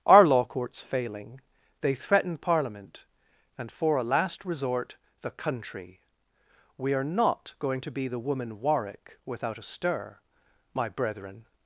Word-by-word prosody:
Our 200 0 +13
Law 130 -4 +5
courts 125 -2 -6
failing, 120 0 -5 0.4
they 135 - +2
threaten 180 +5 +2
Parliament, 135 - -2 0.5
and 120 -3 -8
for 155 -2 +1
a 125 - +1
last 170 +11 +1
resort, 135 -8 -3 0.2
the - - -6
country! 95 -6 -7 0.8
We 135 +1 0
are 135 - 0
not 180 +12 +1
going 130 -2 -2
to - - -8
be 135 -1 -3
the 125 -1 -5
woman 120 -4 -4
Warwick 135 -8 -1
without - - -5
a - - -15
stir, - - -4 0.6
my - - -1
brethren. 100 0 -5
130 Hz, 145 wpm, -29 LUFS, 115-145 Hz, 0.8 s, Our